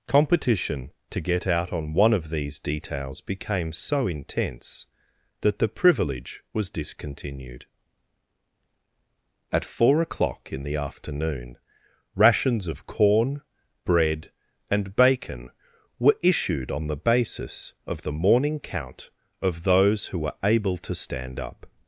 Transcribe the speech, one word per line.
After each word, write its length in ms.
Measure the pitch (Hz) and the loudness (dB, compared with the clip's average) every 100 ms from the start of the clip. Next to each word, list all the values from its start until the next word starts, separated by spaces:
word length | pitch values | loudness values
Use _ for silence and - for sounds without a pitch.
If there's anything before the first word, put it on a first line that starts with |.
| - | 2
Competition 840 | 143 151 170 - 107 - 71 65 _ _ | 2 2 0 2 0 -2 -6 -8 _ _
to 120 | - | -6
get 240 | 80 87 95 | 0 0 0
out 240 | 85 87 | -2 -2
on 220 | 87 78 | -4 -2
one 200 | 80 110 | 4 4
of 160 | 104 76 | 4 0
these 300 | 78 71 - | -4 -4 -4
details 640 | 78 76 - 71 69 67 | -4 -4 -4 -6 -6 -8
became 500 | - 95 - 98 82 | -8 -8 -4 -2 -2
so 360 | 80 - 143 113 | -2 0 0 -2
intense 800 | 76 69 - 95 60 - - - _ _ _ _ _ | -4 -4 -2 -2 -4 -10 -10 -12 _ _ _ _ _
that 180 | 104 - | -2 2
the 100 | 107 | -2
privilege 760 | - 180 127 78 64 65 - _ | 4 4 4 0 -2 -10 -16 _
was 180 | 110 101 | -4 -4
discontinued. 960 | 82 73 - 76 71 73 69 64 62 - _ _ _ _ _ _ _ _ _ _ _ _ _ _ _ _ _ _ | -4 -6 -6 -10 -8 -8 -8 -10 -12 -16 _ _ _ _ _ _ _ _ _ _ _ _ _ _ _ _ _ _
At 140 | 85 | -4
four 360 | - - 120 151 | -4 2 4 4
o'clock 500 | 165 - 73 - - | 0 0 -2 -2 -10
in 100 | 69 | -6
the 140 | 71 73 | -2 -2
afternoon 800 | 69 - - 73 78 67 62 58 _ _ _ _ _ | -2 -6 -8 -2 -2 -2 -8 -16 _ _ _ _ _
rations 520 | 95 110 - 135 117 90 | 4 4 6 0 0 -2
of 180 | 71 | -6
corn 580 | - - 104 107 127 143 _ _ _ _ | -10 4 4 6 2 -4 _ _ _ _
bread 460 | - 85 80 78 - _ _ _ _ | 2 4 4 0 -8 _ _ _ _
and 240 | 104 95 95 | -2 0 4
bacon 540 | 127 135 - 64 60 _ _ _ _ _ | 4 4 -4 -10 -10 _ _ _ _ _
were 180 | 123 - | 4 4
issued 500 | 180 175 - 76 64 | 2 2 0 -2 -2
on 160 | 71 78 | -4 -2
the 100 | 73 | -2
basis 760 | - 123 117 - 58 - - _ - | 2 2 0 -4 -6 -6 -8 _ -8
of 160 | 85 | -6
the 100 | - | -4
morning 460 | 76 90 120 147 151 | 0 4 4 2 -4
count 520 | - 85 64 - - _ _ _ | -6 -6 -8 -14 -20 _ _ _
of 220 | 95 85 | -4 -2
those 440 | 92 92 98 107 - | 2 4 4 2 -2
who 120 | 90 | -4
were 160 | 76 - | -4 -2
able 340 | 101 113 101 92 | 2 2 2 -4
to 180 | - | -4
stand 440 | 90 - 65 64 65 | -6 -4 -6 -6 -6
up. 300 | 62 - - _ | -8 -10 -20 _